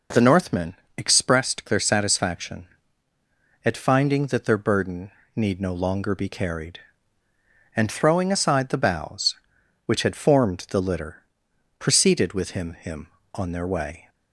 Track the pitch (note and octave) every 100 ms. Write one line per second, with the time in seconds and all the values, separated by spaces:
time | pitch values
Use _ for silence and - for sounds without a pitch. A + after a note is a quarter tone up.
0 | _ B2+ A#2+ E3+ - G2 E2 - _ -
1 | - - - B2+ - - - G#2 - G#2+
2 | G2+ - F#2+ F2 - F2 F2 _ _ _
3 | _ _ _ _ _ _ A#2+ - - C3
4 | C#3+ C#3 C#3 A#2+ - G#2+ A2 G2+ F#2 F2
5 | G2 _ _ - G#2 F#2 F#2+ F2+ F#2 G2
6 | G2 G2 G2 - F#2 E2 D#2+ - - _
7 | _ _ _ _ _ _ _ - G#2+ -
8 | D#3 E3+ F#3 G3 - C#3 C3 C#3 A2 E2
9 | D2+ - - - _ _ _ _ - A2+
10 | G#2+ - - C#3 A#2 F2+ - G2+ F#2+ E2+
11 | D#2+ - _ _ _ _ _ _ - -
12 | G3 F3 F2+ F#2+ F2 G2+ E2+ E2+ F2 D#2
13 | D#2 _ _ - F2+ F2 F2+ F2+ D2+ D#2+
14 | _ _ _